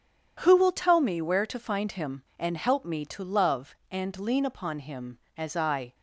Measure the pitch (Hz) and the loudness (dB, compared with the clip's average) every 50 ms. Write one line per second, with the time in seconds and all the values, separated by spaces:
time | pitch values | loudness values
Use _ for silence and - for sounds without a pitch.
0 | _ _ _ _ _ _ _ - - 330 370 359 370 370 370 - - 359 349 339 | _ _ _ _ _ _ _ 0 6 6 8 8 8 4 2 0 2 4 4 6
1 | 294 214 175 170 160 160 180 190 214 220 - 233 - - 208 196 208 202 - 196 | 4 2 0 -2 0 0 0 0 0 -2 -6 -10 -4 -4 -2 -2 -2 -4 -4 -6
2 | 160 135 135 139 _ _ _ - 170 170 175 156 - 247 269 277 - 175 165 156 | -6 -6 -6 -10 _ _ _ -6 -4 -4 -4 -2 0 0 0 0 0 -4 -6 -6
3 | 147 - - - 190 180 196 208 190 165 139 123 139 - - _ _ _ 185 190 | -6 -8 -10 -10 -8 -2 0 2 2 2 2 -2 -4 -14 -20 _ _ _ -6 -6
4 | 185 196 185 185 196 220 247 269 277 262 - - 190 165 151 147 135 143 147 127 | -6 -6 -6 -6 -4 -2 0 0 0 -2 -4 -6 -6 -6 -6 -6 -8 -10 -10 -10
5 | 123 123 120 _ _ _ _ - 160 151 - 175 160 156 147 139 127 120 _ _ | -10 -10 -12 _ _ _ _ -8 -8 -6 -4 -2 -2 0 -2 -2 -4 -10 _ _